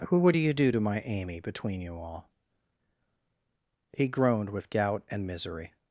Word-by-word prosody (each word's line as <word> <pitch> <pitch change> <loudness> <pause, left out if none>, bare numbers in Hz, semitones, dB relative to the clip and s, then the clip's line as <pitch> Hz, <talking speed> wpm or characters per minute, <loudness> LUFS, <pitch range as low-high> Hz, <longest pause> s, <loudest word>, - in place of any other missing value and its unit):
Who 180 - +5
would 175 -1 +7
you 155 -2 +3
do 140 -3 +4
to 115 -2 +1
my 105 0 0
Amy 90 -6 -6
between 95 +1 -6
you 85 -1 -10
all?' 85 0 -12 1.6
He 140 - +2
groaned 120 -6 +2
with 100 -1 -7
gout 105 -1 0
and 100 -1 -5
misery. 85 -2 -7
105 Hz, 160 wpm, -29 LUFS, 90-125 Hz, 1.6 s, would